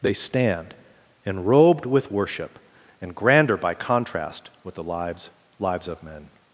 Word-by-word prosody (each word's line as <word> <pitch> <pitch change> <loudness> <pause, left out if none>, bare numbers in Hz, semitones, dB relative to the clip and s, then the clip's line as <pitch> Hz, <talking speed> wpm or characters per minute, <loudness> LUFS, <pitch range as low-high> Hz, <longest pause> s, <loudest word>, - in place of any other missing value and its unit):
They - - +1
stand, 110 -11 -2 0.5
enrobed 140 - +4
with 135 -1 0
worship, 100 0 -5 0.4
and 90 -2 -12
grander 150 +3 +5
by 85 -1 -2
contrast 120 +3 -4
with - - -15
the - - -10
lives 85 0 -7 0.3
lives 90 -2 -3
of 80 -2 -11
men. 80 -2 -18
95 Hz, 140 wpm, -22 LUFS, 85-130 Hz, 0.5 s, grander